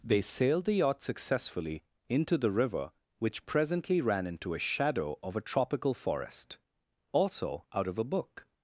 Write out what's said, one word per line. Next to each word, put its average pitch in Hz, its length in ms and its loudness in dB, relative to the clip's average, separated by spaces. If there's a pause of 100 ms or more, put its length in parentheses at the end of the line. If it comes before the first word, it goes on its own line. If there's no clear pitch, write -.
They 110 180 4
sailed 147 440 2
the 208 80 2
yacht 143 280 2
successfully - 800 -2 (260)
into 151 280 2
the 120 140 2
river 95 400 0 (280)
which - 260 -2
presently 170 560 0
ran 101 240 2
into 87 300 -4
a 78 40 -4
shadow 110 640 -2
of 92 140 -8
a 107 60 0
tropical 131 520 0
forest. - 640 -6 (540)
Also 139 640 0
out 98 120 0
of 92 120 -2
a 113 60 0
book. - 440 -6 (160)